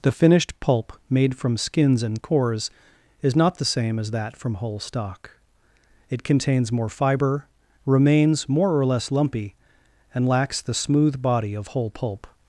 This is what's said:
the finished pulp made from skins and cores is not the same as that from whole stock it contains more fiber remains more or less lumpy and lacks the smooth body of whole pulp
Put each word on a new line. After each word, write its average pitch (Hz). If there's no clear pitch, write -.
the 139
finished 165
pulp 120
made 131
from 120
skins 135
and 110
cores 120
is 135
not 165
the 139
same 113
as 107
that 110
from 117
whole 107
stock 101
it 123
contains 131
more 117
fiber 139
remains 147
more 160
or 139
less 127
lumpy 127
and 127
lacks 131
the 123
smooth 143
body 117
of 104
whole 117
pulp -